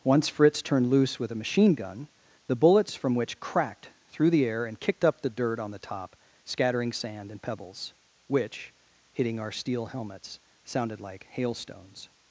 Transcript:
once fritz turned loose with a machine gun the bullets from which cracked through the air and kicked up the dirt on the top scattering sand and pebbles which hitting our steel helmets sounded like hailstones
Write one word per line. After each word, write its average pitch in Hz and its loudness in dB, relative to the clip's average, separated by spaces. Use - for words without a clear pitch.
once 143 4
fritz 151 4
turned 127 2
loose 135 4
with 117 -6
a 117 -8
machine 180 4
gun 107 -10
the 131 0
bullets 180 6
from 127 -2
which 120 -2
cracked - -4
through 156 2
the 160 4
air 113 -2
and 110 -10
kicked - 0
up 156 2
the 135 -4
dirt 117 -2
on 104 -6
the 101 -12
top 95 -10
scattering 123 0
sand 107 -10
and 107 -14
pebbles 101 -10
which - -2
hitting 113 -2
our 107 -6
steel 120 -4
helmets 104 -12
sounded 113 -4
like 98 -14
hailstones 98 -8